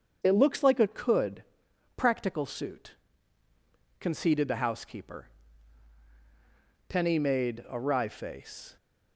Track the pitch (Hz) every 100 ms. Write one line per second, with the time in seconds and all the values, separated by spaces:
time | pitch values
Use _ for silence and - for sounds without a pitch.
0 | _ _ 185 202 285 - 269 269 208 -
1 | - 196 104 98 - _ _ _ _ -
2 | 247 226 190 - 139 - 120 80 - _
3 | _ _ _ _ _ _ _ _ _ _
4 | - 151 170 147 143 117 123 113 - 104
5 | - 85 - - - - - - - -
6 | - - - _ _ _ _ _ _ 180
7 | 170 160 143 131 123 113 - 127 135 135
8 | 113 - 90 69 - - - - _ _
9 | _